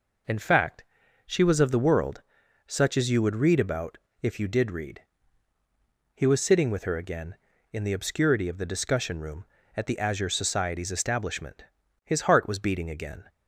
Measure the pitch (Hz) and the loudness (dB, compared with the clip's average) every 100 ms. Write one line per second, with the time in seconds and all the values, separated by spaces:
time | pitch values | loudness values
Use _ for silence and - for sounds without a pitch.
0 | _ _ - 110 - 156 80 - _ _ | _ _ -6 -6 2 2 2 -8 _ _
1 | _ _ - - 175 151 139 127 139 131 | _ _ -8 2 4 6 4 4 4 2
2 | 69 - _ _ _ _ _ - 139 139 | 0 -8 _ _ _ _ _ 0 2 2
3 | 123 120 107 107 151 160 101 80 82 - | 2 2 2 2 4 4 2 -4 -6 -12
4 | _ _ 117 - 101 120 110 85 73 - | _ _ -6 -2 -2 0 0 -4 -10 -14
5 | _ _ _ _ _ _ _ _ _ _ | _ _ _ _ _ _ _ _ _ _
6 | _ _ 131 135 - 185 135 98 98 82 | _ _ 2 2 4 4 4 -2 -2 -4
7 | 87 82 82 - _ _ _ 110 104 98 | -6 -10 -10 -14 _ _ _ -6 -4 -4
8 | - - 156 120 87 87 90 95 - 131 | -4 0 2 2 0 -4 -6 -6 -2 -2
9 | - 82 78 76 - _ _ - 110 120 | -2 -8 -8 -12 -16 _ _ -8 -6 -2
10 | 107 101 92 - 98 104 90 85 90 90 | -2 -2 -2 -2 -2 -2 -2 -4 -6 -6
11 | - 120 95 - 73 - - _ _ _ | -2 -2 -4 -8 -12 -16 -20 _ _ _
12 | _ 156 - 151 - 101 101 90 82 78 | _ -2 4 4 4 -4 -2 -2 -4 -8
13 | 76 90 - _ | -10 -12 -20 _